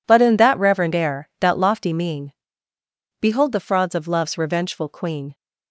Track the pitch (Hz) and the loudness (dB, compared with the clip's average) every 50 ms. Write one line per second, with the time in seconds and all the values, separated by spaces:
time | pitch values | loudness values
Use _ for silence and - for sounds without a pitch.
0 | _ - 226 233 240 240 226 208 220 262 - - 196 196 196 190 175 165 165 170 | _ 4 4 6 6 4 4 4 4 4 4 2 2 0 2 2 -2 -2 -2 -2
1 | 165 151 139 135 147 _ _ _ - 180 - - 185 196 - - - 175 160 165 | -2 -2 -4 -6 -10 _ _ _ 0 0 0 2 0 0 0 -2 -4 -4 -2 -2
2 | 175 175 156 143 143 139 _ _ _ _ _ _ _ _ _ _ _ _ _ _ | -4 -4 -6 -8 -10 -12 _ _ _ _ _ _ _ _ _ _ _ _ _ _
3 | _ _ _ _ - 220 214 254 294 285 226 196 - - 196 185 185 175 - 170 | _ _ _ _ -2 0 2 2 0 0 0 -4 -2 0 0 0 0 0 -2 -6
4 | 151 170 170 165 165 - - - 160 147 175 170 180 175 - _ 160 147 - - | -4 -2 -2 -2 -2 -4 -4 -6 -4 -2 -2 -4 -4 -6 -6 _ -8 -8 -8 -8
5 | - 170 160 147 139 143 139 _ _ _ _ _ _ _ | -6 -6 -6 -6 -10 -12 -14 _ _ _ _ _ _ _